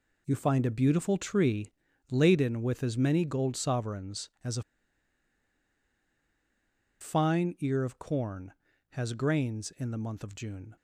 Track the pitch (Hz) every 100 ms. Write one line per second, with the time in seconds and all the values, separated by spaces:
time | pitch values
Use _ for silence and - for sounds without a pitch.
0 | _ _ - 135 147 135 123 110 131 160
1 | - 196 - 202 147 104 104 _ _ _
2 | _ 127 160 180 127 117 120 123 127 113
3 | 135 160 160 135 131 127 - 123 110 101
4 | 95 101 - _ 123 117 - _ _ _
5 | _ _ _ _ _ _ _ _ _ _
6 | _ _ _ _ _ _ _ _ _ _
7 | - 160 156 165 175 - 139 135 131 -
8 | - 143 113 95 92 _ _ _ _ -
9 | 117 113 139 156 127 110 104 - 123 113
10 | 113 110 104 98 110 95 98 107